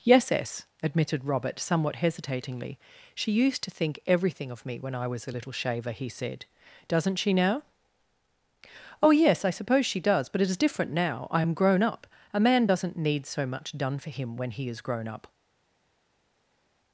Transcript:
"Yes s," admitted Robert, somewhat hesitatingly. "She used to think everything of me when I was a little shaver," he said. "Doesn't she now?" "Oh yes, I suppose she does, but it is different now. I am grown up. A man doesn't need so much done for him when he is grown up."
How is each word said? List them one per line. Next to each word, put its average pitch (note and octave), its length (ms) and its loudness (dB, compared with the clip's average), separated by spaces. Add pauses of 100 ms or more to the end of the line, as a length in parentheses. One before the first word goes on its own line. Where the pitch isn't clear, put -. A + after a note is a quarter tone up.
"Yes A#3+ 280 6
s," - 340 -4 (160)
admitted D3+ 440 0
Robert, C#3 340 -2
somewhat D3+ 380 0
hesitatingly. B2+ 800 -4 (340)
"She - 180 -4
used B3+ 320 2
to - 80 -10
think D#3 360 -4
everything F3 420 0
of A#2+ 160 -10
me A#2+ 140 -6
when C3 160 -8
I B2 100 -4
was B2 220 -6
a C3+ 40 -8
little B2 220 -8
shaver," A#2+ 400 -4
he B2+ 160 -8
said. B2+ 380 -8 (420)
"Doesn't F3 300 0
she G3 160 0
now?" F#3 300 2 (1400)
"Oh D#4 80 8
yes, D4+ 320 6
I F#3+ 60 2
suppose B3 360 0
she - 140 -4
does, F3 300 2
but F#3+ 100 -4
it F#3+ 100 4
is F#3+ 60 -2
different A3 360 0
now. D#3 400 -2
I E3 100 2
am E3 120 0
grown F#3+ 300 4
up. - 240 -2 (260)
A G#3 80 0
man A#3+ 280 4
doesn't F#3 320 0
need D3 280 0
so C#3 220 -4
much C3+ 300 -8
done C#3 220 -2
for - 100 -10
him B2 260 -8
when B2+ 160 -4
he B2+ 160 -8
is A#2 140 -8
grown A#2 260 -4
up." G#2+ 220 -12 (1600)